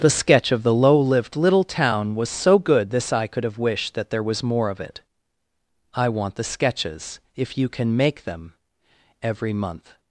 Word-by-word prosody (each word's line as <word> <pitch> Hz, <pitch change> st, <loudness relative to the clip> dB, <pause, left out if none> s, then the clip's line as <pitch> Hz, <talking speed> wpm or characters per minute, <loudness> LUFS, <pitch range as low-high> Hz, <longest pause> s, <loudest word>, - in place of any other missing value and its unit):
"The 155 Hz, -, +6 dB
sketch 140 Hz, -, +4 dB
of 120 Hz, -3 st, 0 dB
the 115 Hz, -, +3 dB
low 135 Hz, +5 st, +6 dB
lived 130 Hz, -3 st, +1 dB
little 185 Hz, +5 st, +4 dB
town 105 Hz, -, -1 dB
was 115 Hz, +1 st, -2 dB
so 185 Hz, +9 st, +4 dB
good 155 Hz, -, +2 dB
this 125 Hz, +2 st, -2 dB
I 110 Hz, -1 st, 0 dB
could 120 Hz, +4 st, -6 dB
have 115 Hz, -1 st, -5 dB
wished 115 Hz, -3 st, -2 dB
that -, -, -6 dB
there 110 Hz, -1 st, -3 dB
was 110 Hz, -1 st, -3 dB
more 120 Hz, -4 st, -1 dB
of 95 Hz, -, -12 dB
it. -, -, -12 dB, 0.9 s
I 125 Hz, -1 st, 0 dB
want 100 Hz, -3 st, -5 dB
the 115 Hz, -, -4 dB
sketches, 80 Hz, -6 st, -4 dB, 0.2 s
if 130 Hz, -2 st, -6 dB
you 130 Hz, -1 st, -1 dB
can 115 Hz, -2 st, -2 dB
make 140 Hz, +4 st, 0 dB
them, 80 Hz, -2 st, -12 dB, 0.7 s
every 115 Hz, -1 st, -4 dB
month." 95 Hz, -6 st, -7 dB
115 Hz, 195 wpm, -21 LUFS, 105-130 Hz, 0.9 s, The